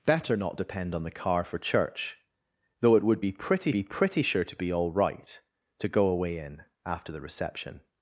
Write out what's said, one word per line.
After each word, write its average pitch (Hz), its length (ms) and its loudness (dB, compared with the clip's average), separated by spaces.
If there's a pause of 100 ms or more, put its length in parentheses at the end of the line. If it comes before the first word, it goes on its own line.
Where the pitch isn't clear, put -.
Better 151 300 4
not 98 220 -4
depend 90 380 -4
on 82 80 -4
the 80 80 -6
car 87 320 0
for 85 160 -6
church, - 580 -2 (640)
though 117 160 8
it 101 80 6
would 110 180 4
be 98 140 -2
pretty 185 400 0
be 101 140 0
pretty 190 400 0
sure 90 240 0
to - 100 -12
be 90 160 -2
all 87 200 0
right - 500 -2 (360)
to 107 100 -4
go 101 200 4
away 87 300 0
in 73 260 -12 (220)
after 85 260 -6
the 76 80 -10
reception. - 640 -8 (200)